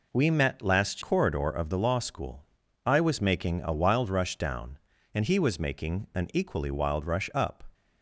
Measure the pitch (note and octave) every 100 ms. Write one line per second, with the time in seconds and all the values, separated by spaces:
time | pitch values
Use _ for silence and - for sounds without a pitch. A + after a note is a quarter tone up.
0 | _ B2 D#3 D#3 C3+ - F#2+ F#2+ G2+ -
1 | - F#3+ A2+ D2 D2 - E2 F#2 A2+ B2+
2 | - - C2+ B1+ - _ _ _ - D3
3 | E3 - G2+ F2 F#2 E2+ D2 D#2 F2+ A#2
4 | A2 F#2+ F2+ - D#2 B1 B1 C2+ _ _
5 | _ G#2+ A2 G3 D3 D#2+ D2+ C#2 D#2+ F2+
6 | - F2+ E2+ - - E2+ C#2+ C#2 C#2+ D2+
7 | D#2 E2+ - C#3 G#2 - - _ _ _